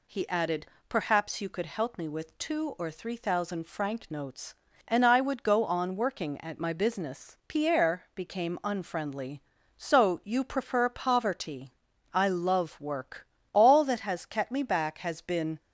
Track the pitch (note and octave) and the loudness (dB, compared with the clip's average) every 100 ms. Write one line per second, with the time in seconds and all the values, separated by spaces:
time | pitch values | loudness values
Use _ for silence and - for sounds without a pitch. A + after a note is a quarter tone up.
0 | _ G3+ - F3 D#3+ D#3 - _ _ A3+ | _ -6 -2 -2 0 -2 -6 _ _ -2
1 | - G#3 - - G3 - D#3 - A#3+ - | 4 2 2 -8 -6 -6 -6 -2 -4 -2
2 | D#3+ D#3 D#3+ _ - D4+ D#4 - E3 D#3 | -6 -6 -8 _ -6 -4 -4 -6 -8 -6
3 | A3+ A#3 G#3+ F3+ F3 E3+ E3 - G3+ A3+ | -10 -6 0 0 0 -6 -8 -4 -4 -4
4 | - D3+ C#3 - - - _ _ - A#3 | -8 -8 -8 -10 -16 -16 _ _ 0 4
5 | B3 B3 C4+ C4 - G#3 A3+ F3 F3+ F#3+ | 6 6 4 -2 2 2 2 0 -2 -2
6 | B3+ - D3+ C#3+ D#3+ D3 E3 E3 G#3+ A3 | -4 -2 -6 -6 -10 -6 -6 0 0 0
7 | D3+ - - - _ D4+ D#4 D#4+ E3 F3+ | -8 -10 -16 -20 _ -2 2 4 2 0
8 | _ - F3+ F#3+ E3+ F3 G#3 G3+ F3 E3 | _ -10 -8 -4 -4 -4 -4 -4 -4 -4
9 | D3+ C3+ C3 C#3+ _ _ _ _ - C#4+ | -4 -6 -8 -10 _ _ _ _ 4 6
10 | G3+ F3 G3 A#3+ C4 C4+ - B3 A#3+ A#3+ | 6 2 -2 -4 -2 -4 -2 0 0 0
11 | C4 B3 A3 F3 - C3+ C3 _ _ _ | 0 2 0 -4 -8 -10 -14 _ _ _
12 | _ F#3 G3 F3+ F3+ F#3 E3 - C#3+ C#3 | _ 0 2 2 2 2 0 -6 -6 -6
13 | - - - _ _ G3+ A#3 D4 C#4 A#3+ | -8 -18 -20 _ _ 6 8 8 4 -2
14 | G#3 F3+ - A3 - C4+ C4+ F3 D#3 - | -4 -6 -4 -4 -2 -4 0 0 0 -4
15 | F3 D#3+ - F3 D#3+ D#3 _ | -6 -6 -4 -2 -2 -6 _